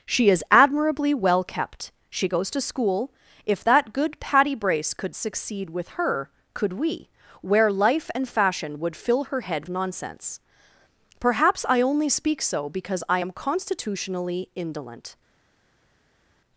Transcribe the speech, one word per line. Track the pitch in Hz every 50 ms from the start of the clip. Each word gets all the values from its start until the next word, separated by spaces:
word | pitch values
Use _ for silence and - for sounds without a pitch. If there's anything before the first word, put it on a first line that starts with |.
| _
She | - - - 240 202
is | 185 170 - _
admirably | 196 226 277 262 277 294 302 311 294 - 285 285 294
well | 247 185 185 180 185 180
kept; | - - 175 135 - - _ - - _ _ _ _
she | - - 202
goes | 175 185 165 196 -
to | - 277
school. | 262 - - - 240 196 185 190 254 - _ _ _ _ - - _
If | - 202 - -
that | 226 247 294 - 220 -
good | 262 294 311 302 _
Patty | - - - 269 277 294 277
Brace | 220 202 190 165 151 151 - -
could | - - 180 147
succeed | - - 143 - - - - 104 196 196 160
with | 160 180 175 -
her, | - - 359 285 160 139 135 _ _ _ _ _ _
could | - 220 185 180
we, | 202 294 330 262 - - _ _ _ _ - - -
where | - 190 202 214 220 214
life | 202 190 196 226 285 320 - - -
and | 262 262 247
fashion | - 226 202 190 180 - - 147 147 147
would | 160 170 160
fill | - - - 240 269 277
her | - 294 262
head | - 175 170 147 147 175
nonsense? | 180 185 185 185 185 - - 98 76 - - - - - _ _ _ _ _ _ _ _ _ _ _ _ _ _ - _
Perhaps | - 247 226 208 294 349 392 - - -
I | 262 240
only | 247 262 294 294 302 285
speak | - - _ 302 302 -
so | - - - 151 147 147
because | 160 190 - - 196 175 - -
I | 180
am | 185 180 185
constitutionally | - - - 277 311 370 - - 370 - - 220 196 - - 190 185 180 180 180 175 180 185 _ _
indolent." | 185 175 165 147 151 131 120 117 117 - - - _ _ _ _ _ _ _ _ _ _ _ _ _ _ _ _ _ _ _ _ _ _ _ _ _ _ _ _